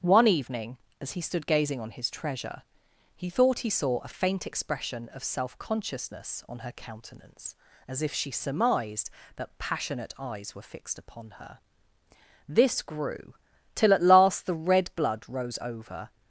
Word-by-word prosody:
One 200 +6 +8
evening, 125 - 0 0.2
as 140 - -6
he 180 - -6
stood 170 -1 -3
gazing 150 -4 +2
on 110 -1 -8
his 120 0 -2
treasure, 140 -5 -6 0.5
he 180 - -6
thought 255 +6 +4
he 235 - -2
saw 135 - +1
a - - -13
faint 185 0 -2
expression 120 -5 -4
of 135 - -12
self 125 0 -3
consciousness 210 - -5
on 120 0 -10
her 120 +1 -8
countenance, 110 -2 -12 0.3
as 130 +3 -4
if 155 -2 -1
she 140 - -2
surmised 115 - 0 0.2
that - - -10
passionate - - -4
eyes 110 -7 -8
were - - -13
fixed - - -8
upon 110 -2 -16
her. - - -16 0.9
This 240 - +5
grew; 150 -1 -7 0.4
till 215 -3 +7
at 195 - +3
last 185 +1 +8
the 180 - 0
red 185 +3 +3
blood 115 -9 -1
rose 125 -1 -5
over 115 -2 -9
140 Hz, 160 wpm, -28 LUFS, 120-185 Hz, 0.9 s, One